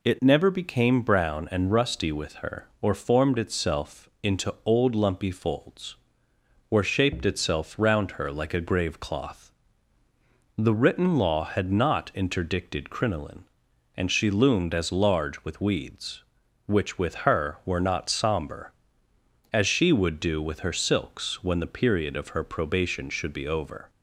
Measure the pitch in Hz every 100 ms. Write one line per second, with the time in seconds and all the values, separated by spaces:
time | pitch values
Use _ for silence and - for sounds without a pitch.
0 | 117 - 131 147 196 190 175 123 120 127
1 | 113 98 80 76 80 92 92 110 120 -
2 | 82 76 76 - - - - _ 107 101
3 | - 123 139 120 107 - - 73 73 -
4 | _ _ 104 95 - - - 117 127 110
5 | 104 90 98 90 82 73 - - - -
6 | _ _ _ _ _ _ _ 107 95 -
7 | 139 80 98 90 - 80 78 - 107 107
8 | 95 - 71 73 78 90 82 92 82 -
9 | - 71 69 - - _ _ _ _ _
10 | _ _ _ _ _ - 110 107 143 -
11 | 180 156 90 78 78 - 92 98 143 101
12 | - - 92 - 82 90 - 76 69 -
13 | 123 82 73 - - _ _ _ _ -
14 | 90 - 107 98 139 107 87 85 80 92
15 | 104 87 73 - 82 78 101 90 65 -
16 | - - _ _ _ _ - 101 90 -
17 | 85 - - 107 73 - - 87 92 90
18 | - - 110 98 69 - - _ _ _
19 | _ _ _ _ _ 113 101 - 175 135
20 | 90 78 87 78 78 76 90 - - 135
21 | - - - - 90 87 82 - 123 92
22 | 76 69 - 82 76 - 80 92 90 -
23 | 67 - 80 73 69 80 71 - - _